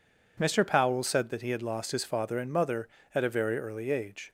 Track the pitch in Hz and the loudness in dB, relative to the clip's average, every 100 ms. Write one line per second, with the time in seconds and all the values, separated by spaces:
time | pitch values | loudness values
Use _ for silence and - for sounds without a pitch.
0 | _ _ _ - 156 - 190 143 127 127 | _ _ _ -2 2 2 4 6 4 2
1 | 127 131 117 117 123 120 117 113 - 127 | 2 0 0 -4 -4 -2 -2 -4 -4 -6
2 | - 117 110 120 127 156 151 117 110 - | -2 -4 -2 -4 -2 0 0 -2 -6 -16
3 | _ 135 123 117 110 123 120 110 120 139 | _ 0 2 2 0 -2 -4 -8 -2 -2
4 | 101 101 - | -4 -12 -16